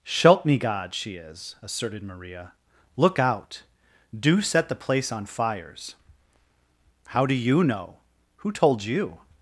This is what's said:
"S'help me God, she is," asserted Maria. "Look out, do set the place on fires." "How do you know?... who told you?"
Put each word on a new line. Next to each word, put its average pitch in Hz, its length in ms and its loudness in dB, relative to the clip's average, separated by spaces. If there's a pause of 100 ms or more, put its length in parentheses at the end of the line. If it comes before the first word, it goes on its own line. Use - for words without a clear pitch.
"S'help - 420 4
me 147 120 4
God, 101 380 -4
she 98 220 -10
is," 82 460 -14
asserted 107 400 -8
Maria. 90 500 -14 (440)
"Look 139 240 4
out, 120 440 -2 (540)
do 160 240 4
set 165 260 2
the 127 80 -4
place 131 360 -2
on 104 140 -6
fires." 101 720 -6 (1080)
"How 131 220 0
do 135 80 0
you 131 300 2
know?... 101 340 -2 (400)
who 208 140 -6
told 135 320 4
you?" 143 360 -4 (220)